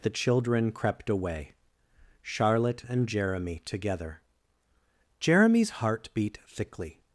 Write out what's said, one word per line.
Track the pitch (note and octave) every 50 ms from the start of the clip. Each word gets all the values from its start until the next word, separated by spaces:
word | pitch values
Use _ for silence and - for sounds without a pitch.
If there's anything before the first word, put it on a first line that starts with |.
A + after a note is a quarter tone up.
The | - A2
children | - - - B2+ A#2+ B2+ A#2+ A#2+ A#2+ A#2 A2+ A2+
crept | G#2+ - - G#2+ G2+ - - -
away. | G#2 G2 F#2 F2 D#2+ D#2 D2 - _ _ _ _ _ _ _ _ _ _ - - _ _ _
Charlotte | - - - A2+ G#2+ A2 A#2 A#2 A#2+ A#2+ - -
and | A#2+ B2+ B2 B2
Jeremy | G#2+ G#2+ G#2 G2 F#2+ F#2+ F#2 F2+ F2 E2+ E2 _
together. | - - G2 G2 G#2 F#2+ E2 E2 D#2+ D#2 - _ _ _ _ _ _ _ _ _ _ _ _ _ _ _ _ _ _ _ _
Jeremy's | - - D#3+ F#3+ A3 A3+ A3+ A#3 A3 -
heart | - - A#2+ A2 A2+ - - - _
beat | A2 G#2 G#2+ - - _
thickly. | - - - G#2 - - - F2 D#2 - _ _ _